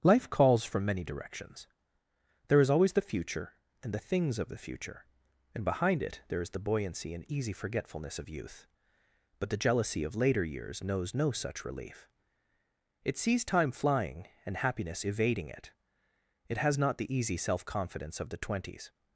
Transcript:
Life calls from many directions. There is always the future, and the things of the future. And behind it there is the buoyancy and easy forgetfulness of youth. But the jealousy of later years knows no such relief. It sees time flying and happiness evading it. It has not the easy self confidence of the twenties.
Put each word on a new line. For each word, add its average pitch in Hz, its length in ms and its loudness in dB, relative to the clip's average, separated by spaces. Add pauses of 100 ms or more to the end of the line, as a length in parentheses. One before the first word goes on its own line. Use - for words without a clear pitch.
Life 214 280 6
calls 127 340 6
from - 180 -2
many 98 200 0
directions. - 640 -10 (800)
There 143 120 8
is 135 120 6
always 180 220 6
the - 140 2
future, 85 460 -4 (300)
and 110 100 -4
the 104 60 -2
things 156 400 0
of 90 100 -4
the - 80 -10
future. - 480 -12 (480)
And 113 100 -4
behind 160 380 2
it - 260 -6
there 87 140 -2
is 85 100 -6
the 95 80 -4
buoyancy 101 540 -2
and 92 140 -8
easy 131 260 -4
forgetfulness 95 640 -6
of 76 120 -10
youth. - 360 -10 (760)
But 101 120 -2
the 104 100 -2
jealousy 117 420 2
of 78 120 -4
later 113 280 2
years 65 400 -6
knows 92 300 -2
no 139 180 2
such - 340 -6
relief. - 420 -10 (1000)
It 139 100 0
sees 233 300 0
time 165 260 4
flying 101 560 0 (160)
and 95 140 -4
happiness 98 480 -2
evading 104 440 0
it. - 220 -16 (760)
It - 80 -2
has 147 220 2
not 139 180 2
the 120 160 -4
easy 113 240 0
self - 260 0
confidence 85 560 -6
of - 100 -6
the 90 80 -6
twenties. - 540 -6 (240)